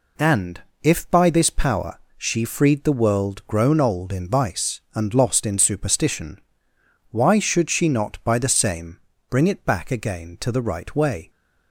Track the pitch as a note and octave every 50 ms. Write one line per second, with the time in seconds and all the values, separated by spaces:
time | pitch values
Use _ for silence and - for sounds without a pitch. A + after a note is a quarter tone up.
0 | _ _ _ - D3 E3 D3 G#2 F#2 F2 F2 - - _ _ _ - D3 E3+ -
1 | - - - F3 F3+ F3 D3 E3+ D#3+ - _ - - C#3 A2 F2 F2 E2+ - -
2 | - _ _ _ - - - A2+ A#2 - - - C#3+ C#3+ D3 C#3+ _ D#3 C#3+ A#2+
3 | A2+ G#2+ G2+ G2+ G2 G2 G2 - _ - - G#2 A2+ C#3 D#3 D#3 C#3+ A#2 F#2+ F2
4 | F2+ F#2+ G2 F#2 F2+ F2 A#2 C#3 C3+ F#2 - - - - - - _ _ _ A2+
5 | A2 G#2 A#2 C3 C3 - - - - A2 G2 G2 - - G#2 - - G2 - -
6 | D#3+ D3+ - - E2 D2 - - _ _ _ _ _ _ _ _ _ _ _ _
7 | _ _ - A2 B2 E3 G#3+ G#3+ - - - F3 E3 - - - F3 D#3+ C3+ A2
8 | G#2 G#2 - - _ A#2 A2+ A#2+ B2+ - - - - G#2+ F2 E2 E2+ E2 E2+ _
9 | _ _ _ _ _ _ - B2+ D#3 G3 G3 - _ - - F2 - - C3+ A2
10 | - A2+ F#2 E2+ E2 E2+ F2 - - B2 A2+ C3 A#2+ A2 F2 E2 - - - C#3+
11 | D3+ D3 A2 E2 D#2 _ _ _ _ _ _ _ _ _